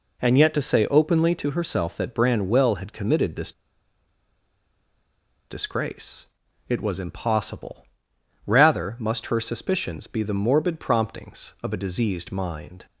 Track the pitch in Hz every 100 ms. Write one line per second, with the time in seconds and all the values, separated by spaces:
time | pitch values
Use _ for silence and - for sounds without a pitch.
0 | _ _ 123 131 156 151 - 117 107 143
1 | 151 165 165 170 147 147 170 101 85 -
2 | 95 - 123 117 95 120 131 92 98 -
3 | 104 156 98 80 82 - _ _ _ _
4 | _ _ _ _ _ _ _ _ _ _
5 | _ _ _ _ _ - - - 147 -
6 | - - - _ _ _ _ 123 107 92
7 | 87 - 120 110 - - - - _ _
8 | _ _ _ _ - 117 156 110 87 117
9 | 107 117 - 117 - 120 - 185 - 82
10 | - 110 104 101 107 147 175 160 - 117
11 | 113 - - - - _ 104 101 95 101
12 | 113 90 - 95 92 78 78 82 - _